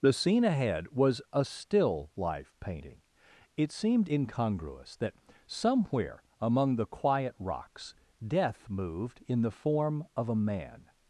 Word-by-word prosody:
The 135 0 +8
scene 215 - +4
ahead 125 - +1
was 130 -1 +4
a 140 -1 +3
still 130 - +1
life - - -5
painting. - - -11 0.5
It 150 0 +1
seemed 220 -2 +2
incongruous 115 - -2
that - - -3 0.3
somewhere 230 -3 +1 0.2
among 125 +3 +3
the 110 -2 0
quiet 135 +4 0
rocks 95 0 -8 0.3
death 185 - 0
moved 95 +3 -6
in 125 -2 +1
the 115 -1 +2
form 150 +4 0
of 115 +1 -2
a 115 - 0
man. 105 -9 -3
130 Hz, 135 wpm, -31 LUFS, 105-150 Hz, 0.5 s, The